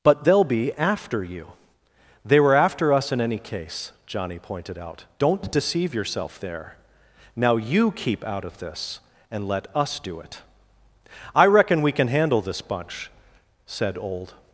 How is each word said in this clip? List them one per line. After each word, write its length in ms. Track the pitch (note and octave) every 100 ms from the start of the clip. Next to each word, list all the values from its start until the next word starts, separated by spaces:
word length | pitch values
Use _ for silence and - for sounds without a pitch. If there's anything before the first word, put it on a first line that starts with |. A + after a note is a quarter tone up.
"But 220 | D3+ C#3+
they'll 200 | D3+ G3
be 280 | D#3+ A#2 B2+
after 500 | - E3+ G#3 - A2
you" 280 | F2+ F2+ D2+ - _ _ _ _ _ _
"They 160 | G#2+ D3
were 160 | C#3+ C#3
after 360 | F3+ - D#3
us 200 | C#3 -
in 80 | B2
any 180 | A#2 A2
case," 540 | - G2+ D#2+ - - _ -
Johnny 320 | G#2 F2+ F2
pointed 400 | - F#2 F2 F2
out. 280 | E2+ E2 - _
"Don't 340 | C#3+ F#3+ -
deceive 420 | D3+ - E3+ F3
yourself 460 | A#2 G2 - E2 -
there. 360 | F#2 E2+ D#2+ - _ _ _ _ - -
Now 200 | A#2+ A#2
you 360 | A2 F#3 A3+
keep 320 | - B2+ G#2
out 200 | A2 G2
of 140 | F#2 -
this 420 | F2 - - - _ _ _
and 160 | G#2+ G2+
let 200 | G2 - D3
us 240 | C#3+ -
do 200 | F#2+ E2
it." 200 | D#2+ - - _ _ _ _ _ _ - -
"I 120 | - F#3+
reckon 360 | G#3 G3 E3
we 100 | D3
can 160 | C#3 B2
handle 340 | C#3+ D#3+ A#2+
this 200 | F#2+ -
bunch," 480 | - F#2+ E2+ - - _ _ _ _ _ -
said 320 | - G2+ F#2
Old. 360 | G2 F#2 F#2 - _